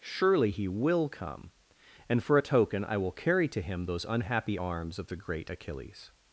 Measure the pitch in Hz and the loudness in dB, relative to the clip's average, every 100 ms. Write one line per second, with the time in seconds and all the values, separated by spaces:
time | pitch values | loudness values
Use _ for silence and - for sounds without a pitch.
0 | - - 190 185 110 98 98 98 143 175 | -10 0 4 6 4 2 -2 0 2 2
1 | 151 - 87 55 - _ _ _ - - | 0 -4 -10 -10 -16 _ _ _ -20 -20
2 | - 120 - 143 - 131 104 98 101 104 | 0 0 6 4 6 4 4 2 -2 0
3 | 92 - - 185 165 - 85 90 87 85 | -2 -2 0 2 2 -2 -4 -4 -2 -4
4 | - 117 113 117 - 98 90 85 82 82 | -2 -2 0 -2 -2 -4 -2 -4 -6 -8
5 | 90 87 - 80 - - - 71 62 - | -8 -10 -6 -6 -6 -10 -8 -10 -10 -16
6 | - _ _ | -20 _ _